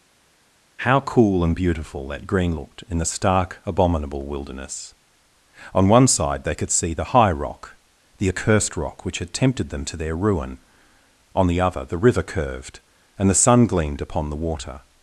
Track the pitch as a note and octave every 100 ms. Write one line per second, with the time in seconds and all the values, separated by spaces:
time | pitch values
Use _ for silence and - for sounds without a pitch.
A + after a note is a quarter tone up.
0 | _ _ _ _ _ _ _ - A#2 C3+
1 | C3+ - G#2+ F#2 E2 E2+ F2+ D#2 D2+ D2
2 | C2+ C#2 - G2 F2 D#2 C2+ - - E2+
3 | E2 - G2+ F#2 F2+ - - F2 F2+ E2
4 | C#2+ C#2 C#2 C#2+ C2+ C2 C2+ - - _
5 | _ _ _ _ _ - - F#2+ F#2+ A#2
6 | C3+ - D2 C#2 D#2 D#2+ F#2 - F2 E2
7 | D#2+ C3 G#2+ D2 C2+ - - - _ _
8 | _ _ F#2+ - - G#2+ - - C#2 -
9 | F#2+ - F2+ - C3 B2 D2+ C#2+ C#2 E2
10 | D#2+ E2 G#2 F2+ C2 C2 _ _ _ _
11 | _ _ _ G2 F#2 F2 F2+ - C2 E2+
12 | A#2 F#2+ - - C#2 C2 - - _ _
13 | _ - G2 F#2 - B2 A2+ F#2 D2+ C#2+
14 | D2+ F2 D2+ D2+ E2 D#2 - C2+ _ _